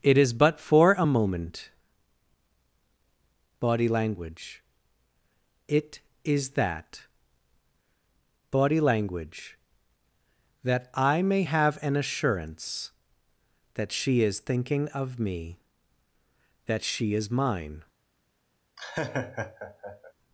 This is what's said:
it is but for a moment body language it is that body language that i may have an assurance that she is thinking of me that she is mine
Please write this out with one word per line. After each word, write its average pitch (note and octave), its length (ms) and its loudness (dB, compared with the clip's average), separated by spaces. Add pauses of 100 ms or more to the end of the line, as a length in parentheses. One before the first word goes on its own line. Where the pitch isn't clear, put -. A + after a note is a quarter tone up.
it C3+ 140 6
is C3 160 4
but D3 260 4
for E3 340 6
a F#3 120 2
moment G2 680 0 (1900)
body A#2 300 2
language G#2+ 760 -4 (1040)
it D3 320 -2 (240)
is C#3+ 260 0
that F2 500 -4 (1500)
body C#3+ 300 2
language G#2 760 -2 (1040)
that B2 320 -2
i C#3+ 260 2
may G3 220 2
have D3+ 400 2
an C#3+ 140 -2
assurance G2+ 960 -4 (840)
that G#2 160 -6
she B2 320 2
is G#2 160 0
thinking C#3 500 -2
of C3 300 -8
me E2+ 400 -6 (1040)
that A2 180 -2
she G#2+ 300 -2
is G#2 160 -2
mine F#2+ 540 -4 (2500)